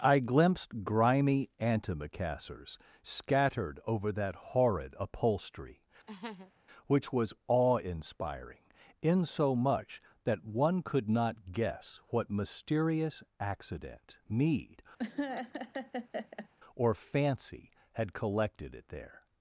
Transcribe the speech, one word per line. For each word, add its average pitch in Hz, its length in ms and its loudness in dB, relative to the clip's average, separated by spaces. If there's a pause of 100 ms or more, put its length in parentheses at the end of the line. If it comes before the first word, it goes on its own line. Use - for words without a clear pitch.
I 139 140 8
glimpsed 131 640 4
grimy 131 760 4
antimacassars 82 1160 -2 (260)
scattered 127 840 0
over 107 260 0
that 98 240 -2
horrid 101 640 0
upholstery, 98 840 -4 (1040)
which 139 260 2
was 117 200 0 (140)
awe 123 300 4
inspiring, 76 880 -8 (380)
insomuch 139 1000 2 (240)
that 107 180 0
one 143 400 0
could 120 240 0
not 113 460 0
guess - 560 -4
what 113 200 0
mysterious 156 920 -2 (160)
accident, - 760 -8 (100)
need, 120 560 0 (1900)
or 117 220 2
fancy - 720 -2 (220)
had 113 220 -4
collected 101 600 -2
it 57 140 -18
there. - 360 -14 (180)